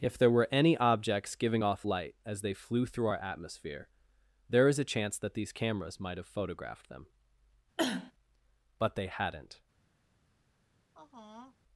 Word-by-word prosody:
If 125 0 -2
there 125 -2 +7
were 120 -1 +5
any 155 +5 +7
objects 110 -4 +2
giving 115 -2 +1
off 100 0 0
light 95 -4 -3
as 105 -2 -7
they 100 -3 -2
flew 120 +5 -1
through 115 -1 -2
our 105 -2 +1
atmosphere, - - -10 0.6
there 125 +3 +7
is 145 +1 +4
a 145 - +1
chance 105 -6 -2
that 105 -2 -5
these 105 0 -6
cameras 110 -4 -3
might 90 -2 -7
have 90 - -11
photographed 95 -5 -8
them. - - -17 1.7
But - - 0
they - - -3
hadn't. - - -6
110 Hz, 145 wpm, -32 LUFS, 100-120 Hz, 1.7 s, there